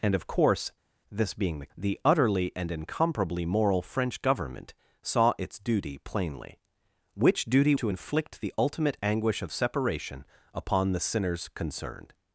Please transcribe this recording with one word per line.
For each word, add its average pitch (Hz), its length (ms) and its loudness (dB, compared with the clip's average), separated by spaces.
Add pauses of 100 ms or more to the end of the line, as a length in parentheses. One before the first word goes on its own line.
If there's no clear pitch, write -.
And 101 140 4
of 92 120 -2
course, 131 440 2 (400)
this 101 220 -2
being 85 260 0
the 69 160 -14
the 101 300 -2
utterly 113 500 4
and 87 140 -4
incomparably 87 760 -2
moral 98 360 2
French 127 400 -4
Government 76 520 -2 (280)
saw 117 380 2
its - 180 -6
duty 90 400 -2
plainly; 71 640 -6 (560)
which 123 300 4
duty 139 300 4
to 113 160 0
inflict - 520 -4
the - 160 -6
ultimate 147 460 0
anguish 107 400 0
of 87 100 -8
separation 104 720 -2 (300)
upon 95 380 2
the 90 80 0
sinners 92 480 -2
concerned. 67 680 -8 (220)